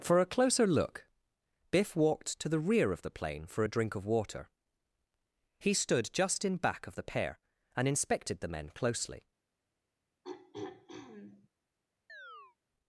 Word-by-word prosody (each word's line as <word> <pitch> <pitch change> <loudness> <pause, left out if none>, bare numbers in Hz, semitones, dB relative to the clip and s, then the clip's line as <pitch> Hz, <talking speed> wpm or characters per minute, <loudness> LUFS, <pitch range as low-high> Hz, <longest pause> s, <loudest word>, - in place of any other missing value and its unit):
For 175 0 +5
a 180 - +5
closer 250 +3 +5
look, 165 - +1 0.6
Biff 190 +5 +2
walked 155 -1 +1
to 160 - -4
the 160 0 +2
rear 205 - +3
of 85 - -6
the - - -7
plane 75 0 -7
for 110 +5 -2
a 110 - +1
drink 110 -2 -1
of 100 -1 -7
water. 110 -2 -2 1.1
He 200 0 +2
stood - - +2
just 190 +3 +2
in 190 -2 0
back 170 - -2
of - - -14
the - - -8
pair - - -4 0.4
and 125 +2 +1
inspected 140 0 0
the - - -6
men 75 -3 -9
closely. 120 -2 -3
150 Hz, 140 wpm, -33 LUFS, -, 1.1 s, For